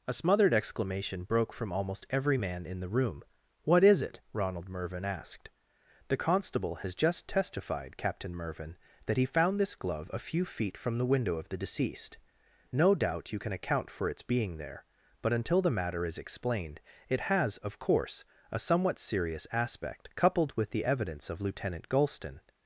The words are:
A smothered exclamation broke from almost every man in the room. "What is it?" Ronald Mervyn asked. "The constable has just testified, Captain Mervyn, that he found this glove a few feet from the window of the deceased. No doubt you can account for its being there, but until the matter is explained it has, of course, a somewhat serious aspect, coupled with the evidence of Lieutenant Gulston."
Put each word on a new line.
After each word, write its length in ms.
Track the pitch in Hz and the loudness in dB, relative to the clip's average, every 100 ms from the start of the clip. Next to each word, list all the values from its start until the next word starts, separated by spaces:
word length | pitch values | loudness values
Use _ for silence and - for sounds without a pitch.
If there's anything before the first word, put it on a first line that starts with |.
| - | -4
A 60 | |
smothered 400 | 123 170 208 202 | 0 4 6 6
exclamation 720 | 113 - - 98 95 - 90 | 6 2 -4 -2 -2 -2 -6
broke 280 | 90 117 113 | 2 2 2
from 180 | - 110 | -2 -2
almost 360 | 90 98 98 - | -2 -2 -4 -2
every 280 | 135 139 | 0 2
man 300 | 135 95 87 | 2 0 -4
in 140 | 85 92 | -6 -6
the 100 | 90 | 0
room. 320 | 113 123 71 - _ _ _ | 2 0 -2 -14 _ _ _
"What 200 | - 175 | 4 8
is 180 | 196 185 | 8 8
it?" 200 | 107 - _ | 2 -6 _
Ronald 380 | 110 95 90 92 | -2 -2 -2 -6
Mervyn 340 | 92 90 90 | -6 -4 -2
asked. 460 | 98 90 - - - _ _ _ _ _ _ | -4 -4 -8 -12 -14 _ _ _ _ _ _
"The 80 | |
constable 640 | 135 - 185 - 120 90 85 | 0 2 2 2 -2 -2 -4
has 180 | 95 | -6
just 320 | - 160 175 - | 2 2 2 -2
testified, 680 | 196 - - - 76 67 - | -2 -2 -6 -4 -6 -6 -2
Captain 360 | 101 - 95 | -2 -2 -8
Mervyn, 440 | 85 85 78 80 - _ _ - | -6 -6 -6 -10 -12 _ _ -2
that 100 | 110 | 2
he 80 | |
found 340 | 127 165 175 202 | 2 4 2 2
this 160 | 196 | -2
glove 340 | - 92 78 80 | 0 -4 -4 -4
a 60 | 95 | -8
few 260 | - 165 | -4 -4
feet 320 | 180 - 101 - | -4 -2 -4 -2
from 220 | 123 117 | -4 -2
the 100 | 123 | 2
window 280 | 135 107 82 | 2 2 -2
of 120 | 80 | -4
the 80 | 90 | -6
deceased. 600 | 98 - - - - - _ _ _ _ _ | -4 -2 -2 -2 -10 -12 _ _ _ _ _
No 240 | 127 180 | 2 4
doubt 380 | 190 101 82 - | 4 2 -2 -6
you 80 | 104 | -6
can 120 | 107 | -4
account 380 | 95 - 139 - | -6 0 -2 -2
for 180 | - 92 | -2 -2
its 140 | 71 | -2
being 360 | - 120 101 80 | -2 0 0 -4
there, 280 | 71 69 _ _ _ _ | -8 -10 _ _ _ _
but 100 | 113 | 0
until 300 | 117 117 180 | 0 2 2
the 80 | 180 | 4
matter 340 | 104 90 87 | 2 0 0
is 140 | 85 78 | -2 -4
explained 600 | - - 127 113 80 76 - - - | -8 -4 -2 -2 -4 -10 -18 -20 -2
it 120 | 131 | -2
has, 360 | - 196 123 - | 2 2 2 -2
of 220 | 104 - | -8 -4
course, 440 | - 139 65 - - _ _ | 2 2 2 -8 -14 _ _
a 80 | - | -4
somewhat 400 | - 175 185 - | 2 2 2 -2
serious 480 | - 101 85 80 - | -2 0 0 -4 -4
aspect, 640 | 117 120 - 69 - - | -2 -2 -4 -8 -10 -14
coupled 400 | - 185 180 151 | 2 2 4 0
with 140 | - 107 | 0 -2
the 160 | 110 | 0
evidence 460 | 92 139 90 76 - | 0 0 -2 -4 -6
of 100 | 87 | -4
Lieutenant 480 | 101 - 98 87 - | -4 -4 -6 -6 0
Gulston." 520 | 131 147 - 78 67 _ _ | 2 2 -2 -10 -12 _ _